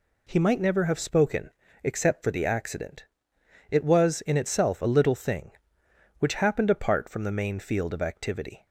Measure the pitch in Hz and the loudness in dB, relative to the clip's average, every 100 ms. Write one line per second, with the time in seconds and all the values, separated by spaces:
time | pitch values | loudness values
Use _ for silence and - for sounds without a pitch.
0 | _ _ - 170 175 240 190 190 170 160 | _ _ -4 0 2 2 0 0 0 -2
1 | - 160 147 - - _ _ _ - - | 0 2 4 0 -8 _ _ _ -6 0
2 | - - - 92 78 113 - - - - | -2 0 -4 -2 -2 -2 -6 -10 -12 -14
3 | - _ _ _ _ - _ 147 147 170 | -20 _ _ _ _ -20 _ 0 4 4
4 | 170 160 - 147 127 - 160 - 113 135 | 4 0 -2 -2 0 0 0 2 2 4
5 | 143 123 - 92 - _ _ _ _ _ | 4 0 -4 -6 -8 _ _ _ _ _
6 | _ _ 147 - 202 214 208 202 - 85 | _ _ -2 0 0 2 0 0 0 -2
7 | - 110 104 104 101 98 - 104 85 87 | -2 -6 -4 -4 -4 -6 -4 -2 -2 -4
8 | 85 - - 92 - - _ | -6 -6 -8 -6 -8 -14 _